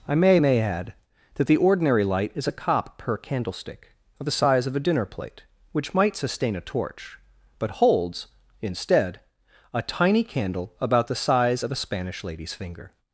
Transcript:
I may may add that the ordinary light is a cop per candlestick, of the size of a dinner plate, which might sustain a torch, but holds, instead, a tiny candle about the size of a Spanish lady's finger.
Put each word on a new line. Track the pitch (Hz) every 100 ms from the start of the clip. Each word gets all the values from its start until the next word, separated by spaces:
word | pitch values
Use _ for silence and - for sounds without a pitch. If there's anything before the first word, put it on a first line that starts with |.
| -
I |
may | 147 190 180
may | 147 123
add | 107 87 104 - _ _ _
that | - 143
the | 156
ordinary | 180 190 156 117
light | 98 95 104
is | 160 -
a |
cop | - - 139 - -
per | - 107
candlestick, | - 131 110 - - - - _ _ _
of |
the | 143
size | - 139 131 127
of | 139
a |
dinner | 151 151
plate, | 101 - - - _ _ _
which | 151 -
might | 185 208 -
sustain | 127 - 123 92
a |
torch, | - 131 92 - - - _ _ _ _
but | -
holds, | - 240 123 87 - - _ _ _
instead, | 104 92 - 175 92 92 _ _ _ _ _
a | 120
tiny | - - 175 220
candle | 226 139 98 92 90 _
about | 127 120 117
the |
size | 120 - 127 123 123
of | 123
a | 135
Spanish | - 98 90 -
lady's | 90 80 80
finger. | - 90 82 - _ _